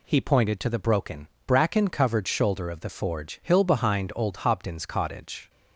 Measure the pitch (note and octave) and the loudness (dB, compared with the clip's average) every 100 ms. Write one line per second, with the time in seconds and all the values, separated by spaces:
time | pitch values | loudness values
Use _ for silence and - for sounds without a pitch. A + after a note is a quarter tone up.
0 | _ C#3+ - C3 G#2 G#2 A#2+ A2 A2+ G#2 | _ 0 4 2 4 0 -2 -2 2 0
1 | - D#2 D2 _ - B2+ D#3 G#3+ G3+ - | 0 -12 -14 _ 2 2 4 2 0 2
2 | B2+ A2+ F#2+ - A2 F#2+ F2 E2 G2 - | 2 2 -2 0 0 0 -4 -6 -10 -6
3 | F#2+ D#2+ D2+ - - F3+ F#3 C3 A2+ G2+ | -4 -4 -8 -14 2 2 4 2 2 0
4 | F#2+ - A2 - B2+ A2+ F#2 E2 - G2+ | -2 -2 -4 0 -2 0 -4 -8 -4 -2
5 | D#2+ A#1+ - - - _ _ | -2 -6 -12 -16 -16 _ _